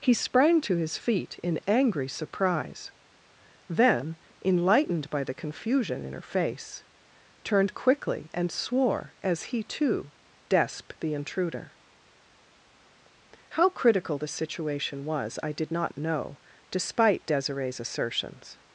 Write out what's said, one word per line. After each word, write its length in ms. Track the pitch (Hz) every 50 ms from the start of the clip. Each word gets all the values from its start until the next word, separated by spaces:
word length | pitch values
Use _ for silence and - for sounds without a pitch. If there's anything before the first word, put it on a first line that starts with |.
He 140 | - 254 240
sprang 460 | - - - - 247 277 320 349 320
to 160 | - - 180
his 200 | 170 165 160 -
feet 400 | - - - 226 170 123 - - - -
in 160 | 175 165 - _
angry 400 | - 208 247 277 247 180 151 131
surprise; 840 | 135 - - 160 - - - 190 185 175 156 127 143 - - - - _ _ _ _ _ _ _ _ _ _ - - _ _ _ -
then, 460 | 170 170 240 247 165 120 135 160 165 _ _ _ - _ -
enlightened 640 | 190 185 175 175 180 208 196 208 - 175 160 139 -
by 120 | - 143 139
the 120 | 143 135
confusion 720 | - - 147 - - - 220 254 277 214 151 127 135 139
in 80 | 135 135
her 80 | 135
face, 640 | - - - 190 170 120 123 147 - - - - - _ _ _ _ _ _ _ _ _ _ _ _
turned 300 | - 214 196 190 196 -
quickly 560 | - - 254 285 - - 165 117 - - -
and 180 | - 175 175 175
swore 640 | - - - - 247 262 269 220 131 - - 143 _ _
as 300 | - 190 175 - - -
he, 100 | - 233
too, 500 | 214 - - - 302 269 180 104 - 143 _ _ _ _ _ _ _ _
desp 440 | 190 170 127 113 - - - _ - _
the 120 | - 156
intruder. 600 | 151 143 143 - - 190 180 170 147 117 113 147 - _ _ _ _ _ _ _ _ _ _ _ _ _ _ _ _ _ _ _ _ _ _ _ _ _ _ - _ _ _ _ - - _ _
How 180 | - - 339 381
critical 500 | - - - 240 208 190 - - 147
the 120 | 143 151
situation 760 | 147 - - 160 - - - 160 151 147 143 - - 147 139 139
was 360 | 151 160 143 113 113 - -
I 100 | - 151
did 220 | 151 - 156 151
not 260 | 165 170 175 - -
know, 420 | 147 151 160 165 139 - - 147 - _ - - - _ _
despite 540 | - 180 - - - - 226 220 175 - _
Desiree's 540 | - 151 139 131 - 139 139 135 127 123 -
assertions. 800 | 117 - - - 127 117 - - - - - 127 - - - - _ _